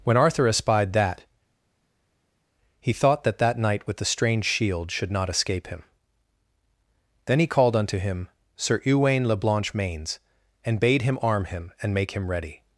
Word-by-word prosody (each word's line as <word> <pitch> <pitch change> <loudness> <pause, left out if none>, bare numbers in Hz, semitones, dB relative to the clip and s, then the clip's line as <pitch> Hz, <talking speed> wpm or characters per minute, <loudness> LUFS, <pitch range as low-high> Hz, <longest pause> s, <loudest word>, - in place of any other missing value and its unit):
When 120 0 +3
Arthur 155 -1 +5
espied 105 -3 +2
that, 100 -4 +1 1.6
he 120 - -1
thought 140 +4 +2
that 110 -5 0
that 120 0 +2
knight 105 -2 -1
with 105 - -6
the - - -5
strange 115 +1 +1
shield 90 -6 -1
should 100 0 -4
not 95 -2 -2
escape 90 +1 -1
him. - - -13 1.4
Then - - +3
he 165 - +5
called 125 -6 +3
unto 105 -2 -1
him 95 -2 -5 0.3
Sir - - 0
Uwaine 135 -2 +3
le 110 -1 +2
Blanche 105 0 -1
Mains, 85 -6 -5 0.5
and 115 -3 -2
bade 125 +3 +4
him 130 +2 0
arm 105 -4 0
him 85 0 -11
and 105 -3 -2
make 100 0 -1
him 100 -3 -5
ready. 85 -3 -7
105 Hz, 170 wpm, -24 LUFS, 95-120 Hz, 1.6 s, Arthur